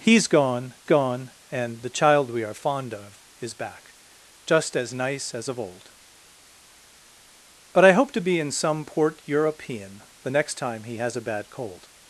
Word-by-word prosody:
He's 225 Hz, -2 st, +7 dB
gone 130 Hz, -5 st, +2 dB
gone, 130 Hz, -5 st, +1 dB, 0.2 s
and 120 Hz, -3 st, -6 dB
the 125 Hz, -, -8 dB
child 145 Hz, -1 st, +4 dB
we 120 Hz, -1 st, -4 dB
are 105 Hz, -1 st, -7 dB
fond 135 Hz, -4 st, -4 dB
of 100 Hz, 0 st, -16 dB, 0.2 s
Is -, -, -8 dB
back, -, -, -13 dB, 0.5 s
just 160 Hz, -1 st, +2 dB
as 125 Hz, 0 st, -3 dB
nice 130 Hz, +1 st, -4 dB
as 120 Hz, +3 st, -7 dB
of 125 Hz, -2 st, -7 dB
old. 95 Hz, -5 st, -12 dB, 1.8 s
But 180 Hz, -, +7 dB
I 190 Hz, -, +12 dB
hope 265 Hz, +6 st, +3 dB
to 225 Hz, -, -2 dB
be 180 Hz, -1 st, +1 dB
in 145 Hz, -3 st, -4 dB
some 155 Hz, -1 st, -1 dB
port 155 Hz, -1 st, -1 dB
European 135 Hz, -9 st, -3 dB, 0.2 s
The 130 Hz, -, -6 dB
next 145 Hz, +3 st, 0 dB
time 115 Hz, -5 st, -7 dB
he 120 Hz, 0 st, -11 dB
has 120 Hz, +1 st, -4 dB
a 120 Hz, -2 st, -8 dB
bad 105 Hz, -2 st, -6 dB
cold. 105 Hz, -10 st, -13 dB
130 Hz, 175 wpm, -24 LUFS, 115-155 Hz, 1.8 s, I